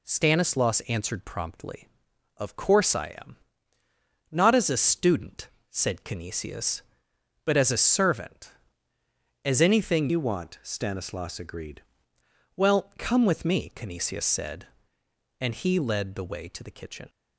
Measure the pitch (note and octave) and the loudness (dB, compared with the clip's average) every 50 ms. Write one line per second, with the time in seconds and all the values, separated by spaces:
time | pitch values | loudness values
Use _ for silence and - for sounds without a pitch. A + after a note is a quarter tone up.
0 | _ - - - - D3+ D#3 E3 F3 - - C3+ B2 A#2 A2 - - - A#2+ A2 | _ -8 -4 2 2 4 4 4 2 0 2 2 2 2 2 0 -2 -2 -2 -2
1 | - - A#2 G2 _ - - F2+ E2+ E2 - - - - - - - _ _ _ | -2 -4 -6 -6 _ -8 -8 -6 -8 -8 -10 -12 -12 -12 -12 -14 -18 _ _ _
2 | _ _ _ _ _ _ _ _ G#2+ G2+ - - - - G3 G#3 G3 - - F2+ | _ _ _ _ _ _ _ _ -10 -8 -8 -6 2 4 4 6 6 2 -2 -2
3 | D2+ D#2+ - - - - - _ _ _ _ _ _ _ _ _ _ _ _ _ | -4 -6 -10 -14 -16 -18 -20 _ _ _ _ _ _ _ _ _ _ _ _ _
4 | _ _ _ _ _ _ D3+ E3 F#3 A3+ A#3+ B3+ G3+ - C#3 A#2 - - - - | _ _ _ _ _ _ 0 4 4 6 6 6 4 2 0 0 2 0 0 4
5 | - F3+ E3+ G#2 - - - - - - _ _ _ _ - - - A#2 F#2 E2 | 4 4 4 4 0 -10 -14 -16 -18 -18 _ _ _ _ -6 -2 -2 -2 -2 -4
6 | _ - A2+ F2+ F2 F2+ - - - G2 G2 A2 A2+ - - - _ _ _ _ | _ -8 -8 -8 -8 -8 -8 -8 -8 -8 -8 -6 -6 -6 -6 -6 _ _ _ _
7 | _ _ _ _ _ _ _ _ _ D#3+ D3 D3 C3 - B2+ A2 - - - - | _ _ _ _ _ _ _ _ _ 2 4 4 4 4 4 2 4 2 4 4
8 | F#3+ F#3 C#3 G#2 E2+ - - _ - - - _ _ _ _ _ _ _ _ _ | 4 2 2 0 -6 -12 -14 _ -20 -20 -20 _ _ _ _ _ _ _ _ _
9 | _ _ _ _ _ _ _ _ _ C#3 C3+ A#2+ D#3+ F#3 G#3+ A3 - - F3 D#3+ | _ _ _ _ _ _ _ _ _ 0 4 6 6 6 6 4 4 2 0 0
10 | D3+ C3 E3+ E3+ D3 A#2+ G2+ F2+ E2 - - - _ - - - B2 G#2 G2 F#2+ | 2 2 0 0 0 -2 -2 -4 -6 -10 -16 -18 _ -12 -8 -4 -4 -4 -4 -4
11 | F2 - - F#2 F2 E2 - - F2 D#2+ - E2+ D#2 D2+ D2 - _ _ _ _ | -6 -8 -8 -8 -8 -8 -8 -10 -12 -10 -10 -10 -10 -10 -14 -16 _ _ _ _
12 | _ _ _ _ _ _ _ _ _ _ _ - F#3+ G3 G3+ G3 - _ _ - | _ _ _ _ _ _ _ _ _ _ _ 0 2 4 4 2 0 _ _ -12
13 | - - A#3 B3+ A#3+ G3+ D#3+ - - E3 F#3+ D3 D2+ D2+ _ - - - F2 F2 | -2 2 4 4 6 4 2 2 0 0 0 0 -2 -6 _ -10 -10 -8 -6 -6
14 | - - F#2+ F#2+ - - - - E2+ D2+ D2+ F2+ - - _ _ _ _ _ _ | -6 -6 -4 -4 -2 -2 -2 -2 -4 -6 -8 -10 -14 -20 _ _ _ _ _ _
15 | _ _ _ _ _ _ _ _ C3 A#2+ A2 - - F#3 F#3 F#3 D3 A#2 G#2+ G2+ | _ _ _ _ _ _ _ _ -6 -6 -6 -2 -2 0 0 2 0 0 0 -2
16 | G2+ G2 F#2+ - F#2 F#2+ F2+ E2 D#2+ F2 - - - - - - - - - - | -2 -4 -6 -8 -8 -6 -8 -10 -10 -12 -14 -14 -14 -14 -14 -14 -16 -14 -14 -16
17 | - - _ _ _ _ _ | -16 -18 _ _ _ _ _